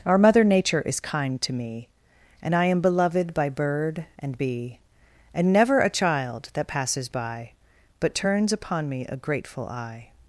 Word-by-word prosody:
Our 185 +1 +5
mother 220 +3 +8
Nature 185 -6 +4
is 135 -1 -2
kind 135 -4 -4
to 130 - -1
me, 115 -1 -8 0.5
And 165 +2 -1
I 175 +1 +4
am 180 -1 +2
beloved 180 -1 +2
by 150 -3 0
bird 150 +4 -3
and 135 -4 -8
bee, 120 -2 -5 0.5
And 175 +2 +2
never 235 +7 +6
a 200 - +4
child 135 - -1
that 150 - -4
passes 135 -2 -2
by 115 -2 -7 0.5
But - - -1
turns 205 +2 +1
upon 170 -7 -4
me 130 -2 -6
a 135 - -7
grateful 130 -3 -6
eye. 115 -1 -11
150 Hz, 170 wpm, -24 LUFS, 125-180 Hz, 0.5 s, mother